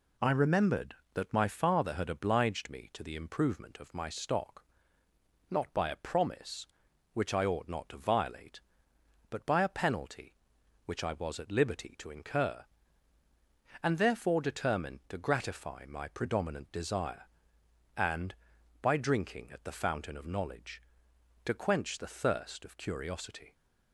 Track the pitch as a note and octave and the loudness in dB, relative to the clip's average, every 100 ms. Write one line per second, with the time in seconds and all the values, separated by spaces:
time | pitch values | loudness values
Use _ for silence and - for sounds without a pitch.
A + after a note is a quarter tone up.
0 | _ _ B2 C3+ D3 F3+ G#3 F#2+ - - | _ _ 4 6 6 6 6 4 -2 -14
1 | _ - F#2+ A2 G#2 - E3 F3+ G2 D#2+ | _ -6 2 4 4 4 4 4 2 -2
2 | E2+ D#2 G2+ A#2 A#2 F#2+ - C2 A1+ - | -2 0 4 4 4 0 -8 -12 -14 -12
3 | D#2+ D#2 E2 - D3+ - A#1+ - - F2+ | -8 -6 -6 2 2 0 -8 -14 -8 -4
4 | D#2+ - - A2+ - - _ _ _ _ | -4 -4 -2 -2 -2 -18 _ _ _ _
5 | _ _ _ _ _ F3+ B2 - F2 C#2 | _ _ _ _ _ -4 -2 -2 -2 -4
6 | - F3 E3+ - - - - _ _ _ | -2 2 2 -2 -12 -14 -14 _ _ _
7 | _ A#2 G#2 F#2+ G2 E2+ - E2 - C#2+ | _ -4 0 2 2 0 -2 -8 -8 -4
8 | E2+ A2+ C#2+ A#1+ - - _ _ _ _ | 2 2 2 -6 -18 -20 _ _ _ _
9 | _ _ _ - - D#3+ F#3+ - E3+ G2+ | _ _ _ -8 0 2 2 2 2 2
10 | C2 - - _ _ _ _ _ - E2+ | -4 -14 -18 _ _ _ _ _ -8 -4
11 | E2+ D#2 E2 D#2 E2 G#2 C3+ E2 - - | -4 -2 -4 -6 -2 2 2 0 -10 -14
12 | - D2+ - C#3+ A#2 B1 - _ _ _ | -14 -12 -4 0 0 -4 -16 _ _ _
13 | _ _ _ _ _ _ _ - E3 E3 | _ _ _ _ _ _ _ -2 0 4
14 | A3 A3+ F3+ E3 C#3+ - C3 G#2 D2 C2+ | 4 4 2 2 2 0 2 2 0 -8
15 | _ F2+ F#2 C#3 - - - C2 C2 D2 | _ -6 0 0 0 -6 -10 -10 -10 -10
16 | C#2+ - - G#2+ E2 C#2+ C#2 E2+ E2+ G2+ | -8 -6 0 2 0 -6 -8 -6 -2 0
17 | D#2 A#1+ - _ _ _ _ _ _ - | -2 -6 -16 _ _ _ _ _ _ 0
18 | F2+ E2 F#2 - - - - - B2 D3+ | 0 0 -4 -8 -20 -20 -20 0 2 2
19 | C3+ B2+ F2 C2+ A#1+ - - - F#2 D2+ | 2 2 0 -10 -14 -12 -10 -2 0 0
20 | - D2 D#2 G2 D#2+ A#1+ - - _ _ | -6 -8 -4 -2 -2 -8 -14 -16 _ _
21 | _ _ _ _ - A2+ - F#3+ F2 - | _ _ _ _ -4 -2 2 0 0 -8
22 | F#2+ - C3 C2+ - - - - - D2 | -10 0 2 2 -4 -14 -14 -8 -4 -4
23 | D2+ F2+ - - - _ _ _ _ | -4 -6 -8 -14 -18 _ _ _ _